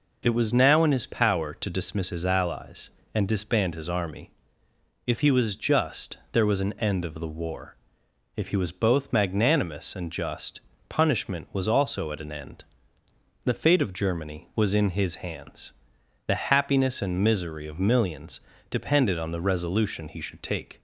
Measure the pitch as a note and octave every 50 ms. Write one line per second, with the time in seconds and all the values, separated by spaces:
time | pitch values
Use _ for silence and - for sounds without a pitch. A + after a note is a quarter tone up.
0 | _ _ _ _ - A#2 A2+ A#2+ A#2 G#2+ A#2 B2 B2+ C#3 D3+ D#3+ E3 D3+ C#3+ B2
1 | - - - - B2+ A2 G2 F2 D#2+ D2 D2+ - - G2 F2 F#2 - - - G2+
2 | F2+ - F2+ E2+ E2+ F2+ F#2 F#2+ F#2 F2 D#2 - - - - - - - _ _
3 | _ _ _ A2 G2+ G2 A2 G2+ - - A#2+ A2 G2 F2 E2 E2 D#2 E2+ F2 F2+
4 | E2+ D#2+ D2+ - F2 - _ _ _ _ _ _ _ _ _ _ _ _ _ _
5 | _ - A#2+ - - D3 C3 B2+ A#2 G#2+ F#2+ - - - C#3+ B2+ F2 D#2 - -
6 | - - - - - _ - A#2 A2 G#2 G2+ F#2+ G2 G2 G#2 - A2+ G#2 G2 F#2
7 | E2+ E2 D#2 D#2+ E2 D#2+ D#2 E2 E2 E2 D2+ B1 C#2 - - _ _ _ _ _
8 | _ _ _ _ _ _ _ - G2 - - G2 F#2 E2 - _ A2+ A2 B2 C#3+
9 | C3+ - - A2 G2+ F#2 F#2+ G2+ A2 C3 D#3+ D3+ G2+ E2 D2+ D#2 - - - F#2+
10 | F2+ E2 - - E2+ D#2+ D2 - - - _ - _ _ _ _ _ _ - -
11 | D#3+ D#3+ B2 - - - F#2+ E2 D2+ _ - G2 F#2 G#2+ A2+ C3+ C#3+ - - -
12 | E2+ D2+ D2+ D2 D#2 D2+ D2+ D2 C#2+ - F2 - - _ _ _ _ _ _ _
13 | _ _ _ _ _ _ _ _ _ B2 A#2+ - - D#3+ F3 F3 C#3+ G2+ F2+ -
14 | G#2 F#2+ F2 E2 D#2 D2+ D2+ D2 - _ _ - G#2+ G2 G2 G#2 G#2 G2 E2+ G2+
15 | G2 F2+ - - - F2 D#2+ C#2+ C#2+ - - - - - - _ _ _ _ _
16 | _ _ _ _ _ - G2 - - - C#3 C#3 C#3 - C3+ C3+ C3 C3 - -
17 | G#2+ F#2 F2+ F#2 G2+ A2+ A2+ F#2+ F2 E2 D#2+ D#2 D2+ D#2 D2+ D#2+ F#2+ G#2 B2 B2+
18 | G#2+ F2+ D#2 C#2 D2 - - - _ _ - - _ _ - A2+ - - C#3+ D3
19 | C3 G2+ F2+ E2 D#2+ E2 E2+ E2+ E2+ G2 F#2+ F2 E2+ E2+ F#2 G#2+ A2 G2+ - -
20 | D#2+ D#2 - D#2+ - - - - - - A2 F2+ - _ - _